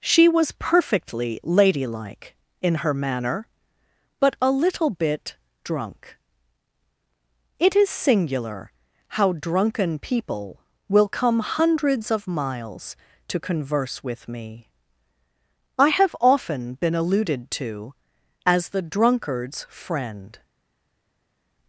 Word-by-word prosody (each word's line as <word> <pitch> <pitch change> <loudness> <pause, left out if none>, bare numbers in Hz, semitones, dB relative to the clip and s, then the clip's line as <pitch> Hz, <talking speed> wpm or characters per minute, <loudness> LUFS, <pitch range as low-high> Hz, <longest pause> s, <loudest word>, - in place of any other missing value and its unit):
She 335 0 +7
was 330 -2 +3
perfectly 140 - 0
ladylike 135 - +1 0.2
in 170 -4 0
her 150 -1 0
manner, 135 - -3 0.7
but 275 -1 +4
a 260 - +4
little 315 +4 +1
bit 155 -5 -3 0.3
drunk. - - -7 1.4
It 370 +4 +4
is 405 -1 +6
singular 135 - -1 0.4
how 200 -3 +2
drunken 175 +1 -1
people 105 - -5 0.3
will 210 +1 +6
come 235 +2 +1
hundreds 290 -1 +1
of 215 -2 -1
miles 130 - -6 0.3
to - - -3
converse 145 -6 -3
with 120 -3 -8
me. 115 -1 -11 1.1
I 275 +3 +7
have 380 +4 +3
often 160 - +2
been 165 +4 -1
alluded 165 - -1
to 110 -1 -6 0.5
as 180 -1 +3
the 195 - -3
"drunkard's 165 - -1
friend." 115 - -8
170 Hz, 100 wpm, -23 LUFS, -, 1.4 s, She